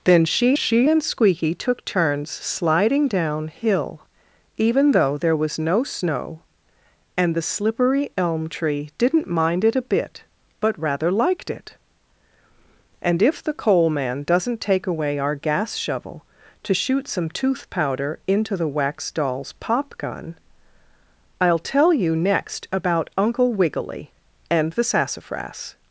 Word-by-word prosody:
Then 175 -2 +7
she 245 - +3
she 240 -1 +3
and 315 -1 +4
Squeaky 175 - +2
took 250 +6 -3
turns 150 -4 0
sliding 205 - +1
down 155 -7 -1
hill, 210 +5 -2 0.5
even 270 +6 +4
though 140 - +3
there 160 +1 +2
was 155 0 -2
no 175 +10 +2
snow, 165 - -4 0.8
and 175 -2 +2
the 165 - -1
slippery 250 - 0
elm 165 -3 -1
tree 150 -3 -3
didn't 275 +4 +2
mind 170 +3 +1
it 225 - +3
a 260 - +2
bit, 415 - -3 0.4
but 215 -6 0
rather 155 +2 0
liked 355 - 0
it. - - -9 1.3
And 175 +1 +1
if 270 +9 +3
the 305 - -2
coal 180 - +3
man 140 -2 -2
doesn't 185 +8 +1
take 190 -2 0
away 155 -5 -1
our 145 +2 -1
gas 155 +9 -2
shovel - - -5 0.4
to 195 - +1
shoot 265 +8 0
some 170 -4 -3
tooth 265 +9 -2
powder 140 -3 -2
into 205 +1 +1
the 165 -3 -1
wax 145 0 -2
doll's 135 -3 -3
pop 270 +5 -3
gun, - - -8 1.0
I'll 170 -2 +4
tell 290 - +3
you 175 - +2
next 190 +4 -1
about 180 -4 0
Uncle 240 +5 +2
Wiggily 185 - -2 0.4
and 160 -1 +2
the 235 - +1
sassafras. 235 - -3
180 Hz, 145 wpm, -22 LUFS, 160-235 Hz, 1.3 s, Then